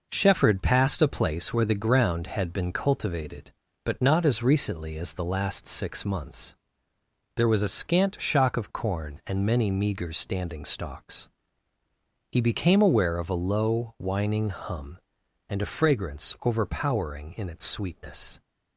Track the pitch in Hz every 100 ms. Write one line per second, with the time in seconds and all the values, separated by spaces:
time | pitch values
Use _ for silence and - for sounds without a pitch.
0 | _ - 196 185 123 98 - 127 135 -
1 | 147 - 95 80 - 117 107 101 110 131
2 | 104 85 82 - 90 92 90 - 143 135
3 | 101 85 76 73 - _ _ _ - -
4 | 127 160 165 117 120 147 - 82 80 80
5 | 90 - 85 95 98 - - - 92 -
6 | 101 95 67 - - - _ _ _ _
7 | _ _ _ - 117 107 101 - - 175
8 | 196 - - 143 131 - 107 - 110 85
9 | 76 73 - 98 101 123 107 95 104 95
10 | 85 - - 95 87 78 73 - 80 80
11 | - - - _ _ _ _ _ _ _
12 | _ _ _ 123 117 113 165 196 208 120
13 | 87 85 87 87 90 104 110 113 117 _
14 | 95 98 104 107 107 92 - 82 71 87
15 | _ _ _ _ _ 101 101 - 160 123
16 | 87 73 - - 120 113 104 - 147 120
17 | 80 73 76 90 95 82 - - 95 -
18 | 80 - - - _ _ _